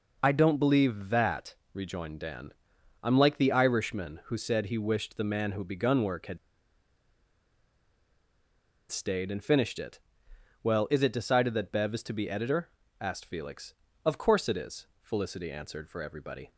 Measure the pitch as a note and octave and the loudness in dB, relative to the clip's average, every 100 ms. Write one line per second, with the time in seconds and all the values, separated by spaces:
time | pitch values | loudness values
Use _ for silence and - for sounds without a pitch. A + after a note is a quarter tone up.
0 | _ _ C3+ C#3+ D#3+ D3 C#3+ C#3+ C3+ G#2 | _ _ 2 6 6 6 4 6 4 0
1 | G2 A#2 G#2+ D2 - - _ G2 F#2 F#2 | 0 2 2 0 -10 -20 _ -8 -6 -6
2 | D#2+ D2+ D#2 B1+ C#2+ _ _ _ _ _ | -6 -8 -8 -8 -14 _ _ _ _ _
3 | A#2+ C3 C#3+ - C3 B2 B2+ A#2 - G#2+ | 2 6 6 4 4 6 4 2 0 -6
4 | E2 D#2+ - A#2 - A2+ G2 A2+ G#2 G#2+ | -8 -12 -8 -6 -2 -2 0 -4 0 -2
5 | - - G#2 G#2 G#2 G2 F#2 F#2 A#2 C3+ | -2 -6 -2 -2 -2 -4 -6 -2 2 2
6 | G#2 E2+ - F2+ _ _ _ _ _ _ | 0 -4 -8 -12 _ _ _ _ _ _
7 | _ _ _ _ _ _ _ _ _ _ | _ _ _ _ _ _ _ _ _ _
8 | _ _ _ _ _ _ _ _ _ - | _ _ _ _ _ _ _ _ _ -8
9 | - F#2 F#2+ G2+ - D3 A2+ - C#2 - | -4 -4 -2 -6 2 2 2 -4 -12 -14
10 | _ _ _ - _ _ A2+ A2 G#2+ C#3+ | _ _ _ -20 _ _ 2 2 2 2
11 | C3+ A#2 - B2+ B2+ A2 F#2 G#2+ G#2 A2+ | 2 0 2 2 4 0 -2 -2 -2 -2
12 | - A2 G#2 G2+ A#2+ D#3+ E3+ _ _ _ | -6 -4 -4 -4 -2 -2 -4 _ _ _
13 | G2 F2+ - E2+ C#2+ - - _ _ _ | -8 -8 -8 -8 -8 -12 -18 _ _ _
14 | D#3 C#3+ - G#3 - F#2 A#1 - - _ | -4 0 2 2 2 -4 -4 -12 -18 _
15 | _ G#2+ F#2 F#2 E2+ C#2+ D2 D2+ D#2 - | _ -4 -2 -6 -8 -8 -10 -12 -10 -10
16 | D2+ D2+ - - - | -10 -10 -12 -12 -14